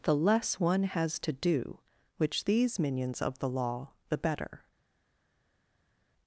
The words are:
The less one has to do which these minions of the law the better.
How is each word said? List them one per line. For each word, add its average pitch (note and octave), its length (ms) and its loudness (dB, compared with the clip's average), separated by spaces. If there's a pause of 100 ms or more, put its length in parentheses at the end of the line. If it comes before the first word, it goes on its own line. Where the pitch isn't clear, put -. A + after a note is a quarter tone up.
The D#3 120 4
less G3+ 440 2
one F#3 240 2
has E3 360 -2
to - 120 -2
do D3 480 -2 (380)
which - 280 0
these A#3 340 2
minions C3 420 0
of C3+ 180 -4
the C3+ 100 -2
law B2+ 440 -4 (160)
the D3+ 80 0
better. - 480 -4 (1600)